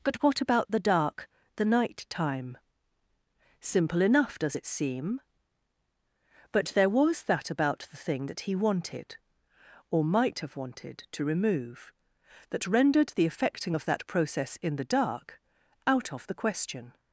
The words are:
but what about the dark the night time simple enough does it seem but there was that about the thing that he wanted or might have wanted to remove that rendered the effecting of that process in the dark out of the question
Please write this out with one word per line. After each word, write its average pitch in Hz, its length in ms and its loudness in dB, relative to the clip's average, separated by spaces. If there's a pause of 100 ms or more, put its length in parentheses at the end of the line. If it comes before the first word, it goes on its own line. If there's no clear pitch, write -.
but - 200 -2
what 285 180 4
about 240 300 0
the 190 80 0
dark 175 500 2 (280)
the 214 80 0
night 233 440 0
time 131 480 -4 (1000)
simple 175 420 0
enough 240 380 4
does 147 180 -2
it - 100 -6
seem 147 560 -4 (1300)
but 185 220 2
there 196 140 6
was 285 360 2
that - 260 -2
about 151 400 -2
the - 60 -18
thing 135 300 -4
that - 140 -10
he 196 140 -4
wanted 185 640 -2 (720)
or 160 140 2
might 214 360 0
have - 180 -10
wanted 131 560 -10
to 151 120 -4
remove 151 680 -2 (580)
that - 160 -4
rendered 277 440 4
the 165 160 2
effecting - 500 -2
of 156 120 -2
that - 200 -2
process 156 560 -2
in 151 140 -2
the 139 80 -4
dark 170 560 -2 (460)
out 262 260 2
of 131 160 -10
the - 60 -6
question 127 600 -6 (180)